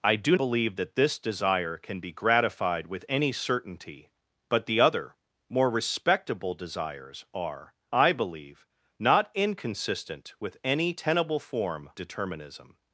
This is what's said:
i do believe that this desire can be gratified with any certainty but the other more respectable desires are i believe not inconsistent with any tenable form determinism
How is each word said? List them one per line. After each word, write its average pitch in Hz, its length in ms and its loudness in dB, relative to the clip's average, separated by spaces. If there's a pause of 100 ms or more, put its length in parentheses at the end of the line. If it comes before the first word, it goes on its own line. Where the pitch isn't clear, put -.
i 107 120 6
do 135 220 4
believe 120 400 0
that 92 180 -4
this 143 240 2
desire 95 580 0
can 98 220 -8
be 87 140 -8
gratified 101 760 2
with 92 220 -8
any 139 240 0
certainty 87 760 -6 (360)
but 117 180 0
the 113 140 2
other 117 360 4 (340)
more 127 200 4
respectable 113 880 0
desires 78 760 -8
are 76 400 -6 (180)
i 143 220 4
believe 80 520 -6 (320)
not 139 380 4
inconsistent - 1040 -4
with 101 240 -8
any 160 300 0
tenable 160 480 0
form 85 560 -4
determinism 85 800 -8 (180)